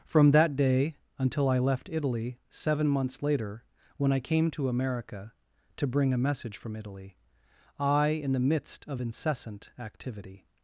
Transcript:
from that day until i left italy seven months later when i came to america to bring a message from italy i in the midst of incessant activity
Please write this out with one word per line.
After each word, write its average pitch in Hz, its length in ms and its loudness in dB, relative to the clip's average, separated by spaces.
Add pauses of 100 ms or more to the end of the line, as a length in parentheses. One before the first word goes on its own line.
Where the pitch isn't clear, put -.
from 147 260 6
that 151 240 4
day 135 400 2 (220)
until 131 300 0
i 127 120 4
left 127 300 0
italy 123 500 -4 (100)
seven 151 380 0
months 135 340 0
later 117 420 -2 (340)
when 139 140 2
i 135 80 2
came 160 320 2
to 135 180 -2
america 120 640 -4 (440)
to 143 100 0
bring 135 260 2
a 123 40 2
message 127 400 -2
from 110 180 -8
italy 98 420 -12 (640)
i 147 300 2
in 147 220 -2
the 131 80 2
midst 139 480 -2
of 131 140 -6
incessant 117 760 -6
activity 104 680 -10 (180)